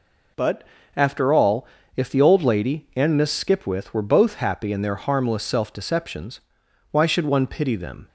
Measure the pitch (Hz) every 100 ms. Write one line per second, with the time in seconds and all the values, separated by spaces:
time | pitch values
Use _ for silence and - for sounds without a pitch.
0 | _ _ _ - 127 208 - - _ -
1 | 139 - 135 151 104 113 - _ _ -
2 | 127 135 147 190 139 104 110 151 _ 127
3 | 151 147 151 - - 190 - 92 - 113
4 | 101 147 226 - 113 92 104 101 104 101
5 | - 139 123 110 - 120 107 - - 170
6 | - 78 98 - _ _ _ _ _ 151
7 | 160 - 151 139 131 - 139 104 80 53
8 | -